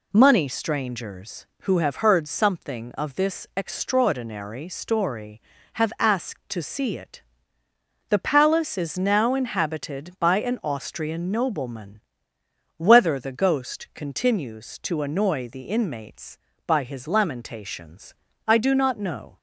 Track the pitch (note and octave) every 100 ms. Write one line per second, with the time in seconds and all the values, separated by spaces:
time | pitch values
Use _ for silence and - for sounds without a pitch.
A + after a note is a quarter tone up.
0 | _ G3+ C#4 A#3 C#3 - - C#3+ B2+ A#2
1 | A2 F#2 G2 - - _ - F3+ D#3 -
2 | A3 F#3 D3+ - G#3 F3+ - A#2+ A#2+ -
3 | D3 D#3 F#3+ - - - - - - B3+
4 | A#3 C3 A2+ G#2+ G2+ A2+ E3+ - - A3
5 | F3 A2+ G#2+ G#2+ _ _ _ - A3+ -
6 | A3 F#3 - - _ F3+ - - C4 B2
7 | F#2 - _ _ _ _ _ _ _ _
8 | _ G3+ - D4 D4+ D#4+ D#4+ - E3 F3+
9 | F#3+ G3+ A#3 C4 A#3+ G#3 D#3 D#3 - C#3
10 | E3 - E3+ F#3+ B3 B3 D3+ C#3+ - -
11 | D#3 E3 F3 A3 C4 F3+ B2+ A2+ G2+ G#2+
12 | _ _ _ _ _ _ _ _ E3+ A#3
13 | F3 C#3 C3+ B2+ F#3+ D3 B2 - - -
14 | D3 C3 B3 G#3+ C3 A2 - - - D#3+
15 | C#3+ E3 G#3 C#3+ A#2+ C3 C3+ A3 G3+ A#2
16 | A2 - - - _ _ - D#3 B2 C3+
17 | C#3+ G#3 F#3+ B2 - A2+ G2+ - E2 E2
18 | - _ _ _ - A3+ B3+ C4+ C4+ -
19 | G3 B2 D#2 -